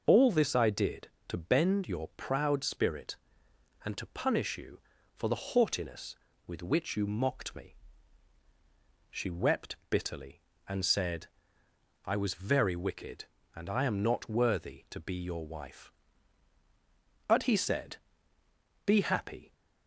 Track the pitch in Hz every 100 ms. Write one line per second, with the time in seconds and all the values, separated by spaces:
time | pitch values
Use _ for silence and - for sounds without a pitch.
0 | - 202 269 165 143 127 113 101 92 71
1 | - _ - 87 80 127 175 196 175 82
2 | 80 - - 135 147 143 - - 104 76
3 | 65 - _ _ _ _ _ _ 107 104
4 | 110 - 269 208 107 - 65 - _ _
5 | _ _ 110 110 - 247 226 - 71 -
6 | - - _ _ - 85 87 165 - 107
7 | 101 104 131 - - - - - - -
8 | _ - _ _ _ _ _ _ _ _
9 | _ - 95 87 123 160 - - _ 101
10 | - 73 67 - _ _ - 95 95 -
11 | 90 85 - _ _ _ _ _ _ _
12 | - 104 98 - 98 139 101 87 92 -
13 | 69 - - _ _ - 87 107 135 101
14 | 107 123 - 113 120 98 73 67 _ 87
15 | 78 90 87 85 78 78 69 - - _
16 | _ _ _ _ _ _ _ _ _ _
17 | _ _ - 233 - 214 - 80 - -
18 | _ _ _ _ _ _ _ _ - 214
19 | - - - 64 - _ _ _